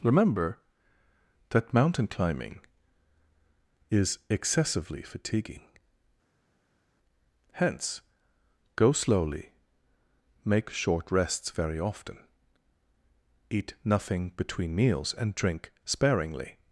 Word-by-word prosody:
Remember 120 - +4 0.9
that 115 +1 +1
mountain 130 -1 +4
climbing 85 -11 -3 1.3
is 100 -3 +2
excessively - - +1
fatiguing: 110 -1 -6 1.9
hence - - -1 0.7
go 110 +4 +7
slowly, 90 - 0 0.9
make 105 +1 +2
short 85 0 -1
rests 95 -3 +1
very 80 -1 -3
often, 105 +2 -7 1.2
eat 105 -2 -3
nothing 95 -4 0
between 85 -3 -4
meals, 120 +2 +2
and 110 -3 -3
drink 90 -5 -2
sparingly. 80 0 0
100 Hz, 80 wpm, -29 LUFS, 85-110 Hz, 1.9 s, go